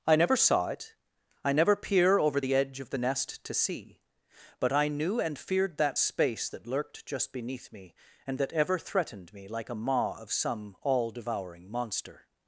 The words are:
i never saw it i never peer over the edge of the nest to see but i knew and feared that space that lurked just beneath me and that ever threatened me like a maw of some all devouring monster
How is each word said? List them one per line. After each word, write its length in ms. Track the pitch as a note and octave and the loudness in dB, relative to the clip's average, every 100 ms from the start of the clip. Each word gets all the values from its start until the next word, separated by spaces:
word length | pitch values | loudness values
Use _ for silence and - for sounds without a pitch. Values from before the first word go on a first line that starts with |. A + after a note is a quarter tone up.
| - | 4
i 80 | |
never 200 | D#3 E3+ | 4 4
saw 340 | C4 - G#2+ F2+ | 4 4 4 2
it 260 | C3 - _ _ _ _ _ | -4 -10 _ _ _ _ _
i 100 | C#3 | 2
never 220 | C#3+ F3 | 4 4
peer 420 | G3+ - F#3+ F3+ G3 | 2 4 4 6 6
over 240 | D3+ C#3 | 4 2
the 160 | C3 | 2
edge 240 | C3+ C#3 C3 | 2 0 -4
of 120 | B2+ | -6
the 80 | C3 | -2
nest 460 | B2 C3+ - - | 0 0 -4 -8
to 100 | - | -6
see 480 | - - D#3 - - _ _ _ - - _ | -2 -2 -4 -10 -20 _ _ _ -20 -20 _
but 120 | B2+ | 2
i 180 | C#3 D3+ | 2 2
knew 300 | D3 D#3+ A#3 | 0 0 0
and 200 | E3+ D3 | -2 -4
feared 400 | - F#3+ F#3+ D3+ | -2 0 0 0
that 200 | D3 - | 0 2
space 540 | - - C#3+ A2 - | -2 2 0 0 -8
that 160 | F#2+ G2 | -8 -4
lurked 400 | C3+ D3 - - | -4 -4 -12 -8
just 260 | C3 - | -6 -4
beneath 400 | B2+ A#2 C3 - | -6 -8 -8 -12
me 220 | G#2 F#2 _ - _ - | -16 -18 _ -20 _ -8
and 140 | C3 | -2
that 120 | C#3 | -2
ever 280 | E3 D3+ F#3 | 0 0 0
threatened 520 | - G3 F3 G#2 E2+ | -2 -2 -2 -8 -14
me 140 | G2+ G2 | -14 -8
like 220 | A2+ A2+ | -8 -6
a 60 | A2+ | -6
maw 440 | A#2+ C3 G#2+ F#2+ | 0 0 0 -4
of 120 | A2+ | -6
some 440 | - C#3+ A2+ G#2 G2 | -4 -2 -4 -8 -6
all 300 | C#3+ C3 A#2 | 0 0 0
devouring 580 | A2 A2+ G#2+ F#2 F2 F2+ | -6 -4 -4 -6 -12 -8
monster 560 | A#2+ A#2 - - E2+ _ _ | -6 -4 -6 -8 -18 _ _